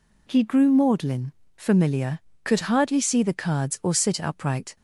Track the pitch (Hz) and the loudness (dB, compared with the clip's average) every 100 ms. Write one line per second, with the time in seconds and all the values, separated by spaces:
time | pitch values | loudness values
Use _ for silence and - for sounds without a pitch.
0 | _ _ _ 254 220 262 277 269 277 208 | _ _ _ 0 2 2 4 4 4 2
1 | 143 127 127 _ - _ - 190 156 135 | -2 -4 -6 _ -20 _ 2 4 4 0
2 | 127 160 - - - 226 - 247 285 277 | -4 -6 -12 -14 -4 -2 0 0 0 0
3 | - 247 202 185 175 147 135 - 180 170 | 0 0 0 -2 -2 -2 -2 -4 -4 -2
4 | - 180 160 - 151 131 - - | -2 -4 -6 -6 -6 -6 -8 -20